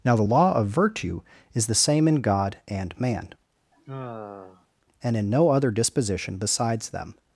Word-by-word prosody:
Now, 120 -2 +4
the 110 - +2
law 155 - +4
of 110 -3 +1
virtue 100 - -1 0.3
is 115 -1 0
the 110 - -2
same 150 +7 +5
in 155 -3 +2
God 100 -2 -1
and 95 -4 -8
man, 125 -5 -4 1.7
and 120 -1 -2
in 105 -2 -2
no 155 +9 +4
other 135 -1 +2
disposition 105 -5 -2
besides 115 +2 -1
them. - - -11
115 Hz, 155 wpm, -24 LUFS, 100-135 Hz, 1.7 s, same